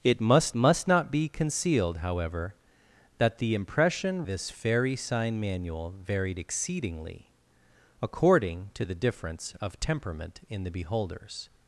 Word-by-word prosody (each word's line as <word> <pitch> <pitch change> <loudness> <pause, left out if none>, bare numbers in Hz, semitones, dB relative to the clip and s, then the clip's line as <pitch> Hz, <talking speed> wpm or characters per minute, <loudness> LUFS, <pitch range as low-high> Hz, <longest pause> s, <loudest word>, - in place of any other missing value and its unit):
It 125 -1 +5
must 125 +6 +6
must 150 +10 +5
not 175 -3 +5
be 150 +1 +1
concealed, 140 - +1
however, 85 +1 -4 0.6
that 115 -1 +3
the 115 -2 0
impression 165 - +1
this 95 - -5
fairy 120 +3 +1
sign 115 -2 -2
manual 90 -4 -5
varied 95 0 -4
exceedingly, 90 - -5 0.7
according 100 - +3
to - - -4
the 95 - -6
difference 85 -5 -4
of - - -7
temperament 115 - -5
in 100 -4 -7
the 90 - -5
beholders. 95 +1 -6
110 Hz, 130 wpm, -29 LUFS, 90-145 Hz, 0.7 s, must